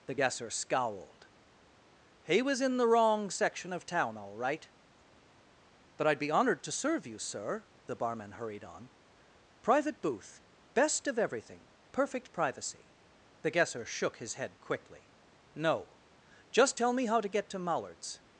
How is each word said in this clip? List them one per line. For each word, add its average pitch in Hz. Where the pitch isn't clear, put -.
The 135
Guesser 123
scowled. 113
He 180
was 262
in 254
the 247
wrong 220
section 180
of 170
town, 135
all 101
right. 131
"But 151
I'd 151
be 147
honored 202
to 151
serve 277
you, 110
sir," 139
the 123
barman 113
hurried 104
on. 92
"Private 285
booth, 123
best 302
of 240
everything, 117
perfect 262
privacy" -
The 156
Guesser 151
shook -
his 117
head 120
quickly. -
"No. 143
Just 269
tell 240
me 254
how 220
to 202
get 202
to 196
Mallard's." 139